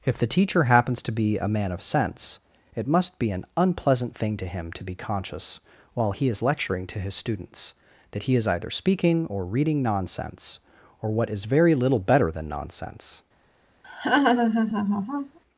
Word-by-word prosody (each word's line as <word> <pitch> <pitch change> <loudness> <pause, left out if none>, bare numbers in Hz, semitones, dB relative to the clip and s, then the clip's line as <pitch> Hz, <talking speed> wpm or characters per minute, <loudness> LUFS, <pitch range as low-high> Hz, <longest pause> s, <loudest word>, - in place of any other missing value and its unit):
If 125 -3 0
the 120 - +1
teacher 180 - +3
happens 120 -1 +4
to - - -4
be 110 -2 0
a 100 - -3
man 105 -2 -1
of 90 - -7
sense, - - +2 0.4
it - - -5
must 180 +4 +2
be 115 - 0
an 90 -2 -6
unpleasant 140 -9 +2
thing 105 -1 -3
to 95 - -6
him 85 -3 -8
to 90 - -10
be 90 -1 -9
conscious, 100 0 -5 0.3
while 110 -4 0
he 125 +7 0
is 105 -2 -2
lecturing 105 -9 -1
to 95 +5 -7
his 95 +1 -5
students, 105 -3 0 0.4
that 105 0 -7
he 130 - +2
is 115 -3 +2
either 85 -2 -1
speaking 170 -3 +2
or 100 -2 -5
reading 145 - 0
nonsense, 100 -7 -2 0.4
or 110 0 -3
what 115 0 0
is 105 -1 0
very 160 +9 +5
little 130 -2 +2
better 90 -3 +4
than 80 -1 -8
nonsense. 75 - -7
110 Hz, 170 wpm, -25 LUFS, 95-135 Hz, 0.4 s, very